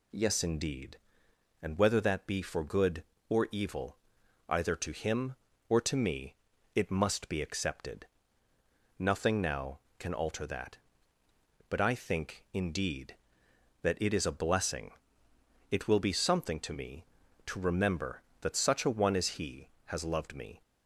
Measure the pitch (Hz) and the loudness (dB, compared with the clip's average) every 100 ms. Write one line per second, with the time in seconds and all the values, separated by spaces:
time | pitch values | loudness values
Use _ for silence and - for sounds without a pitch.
0 | _ 98 107 - 87 80 80 65 - - | _ -2 0 2 0 -2 -4 -6 -12 -18
1 | _ _ _ _ _ _ 80 78 107 113 | _ _ _ _ _ _ -8 4 6 6
2 | 107 95 - 98 92 87 76 98 95 80 | 4 0 0 -4 -2 -4 0 4 2 2
3 | - _ _ 113 113 101 101 73 64 - | -14 _ _ 0 0 -2 -4 -4 -8 -12
4 | _ _ _ _ - 85 85 82 80 73 | _ _ _ _ -2 0 0 -2 -4 -4
5 | 107 113 131 135 _ _ _ 117 - 135 | -2 0 -2 -10 _ _ _ 2 4 0
6 | 104 67 65 _ _ _ _ - 101 95 | 0 0 -8 _ _ _ _ 0 2 2
7 | 101 - - 80 73 - 78 - - 50 | 2 0 -4 -4 -4 -4 -4 -4 -12 -12
8 | - _ _ _ _ _ _ _ _ - | -16 _ _ _ _ _ _ _ _ -2
9 | 95 98 113 110 87 69 67 67 _ _ | 0 2 2 2 0 -2 -6 -12 _ _
10 | 90 - 80 - 73 67 64 - _ _ | -6 -2 -2 -4 -6 -6 -10 -16 _ _
11 | _ _ _ _ _ _ _ 90 104 123 | _ _ _ _ _ _ _ 2 2 0
12 | - 85 76 - _ 98 90 80 95 69 | 0 -2 -2 -12 _ -4 -2 0 -2 -2
13 | - - _ _ _ _ _ _ 85 85 | -10 -20 _ _ _ _ _ _ -2 2
14 | 107 101 85 73 82 92 - 62 50 - | 2 2 0 0 2 2 2 -4 -10 -20
15 | _ _ _ _ _ _ _ 98 - 104 | _ _ _ _ _ _ _ -2 4 4
16 | 104 90 - 180 - 80 - 76 62 78 | 4 2 2 2 0 -6 -6 -8 -10 -12
17 | - _ _ _ - 101 90 87 101 85 | -20 _ _ _ -10 -2 0 4 4 2
18 | 67 - _ _ 80 - - 135 151 107 | -4 -10 _ _ -4 0 2 2 0 2
19 | 101 95 - - 78 65 67 _ - 82 | 2 2 0 -4 -8 -10 -20 _ -8 -6
20 | 82 80 76 67 55 - _ _ | -2 -4 -4 -12 -12 -16 _ _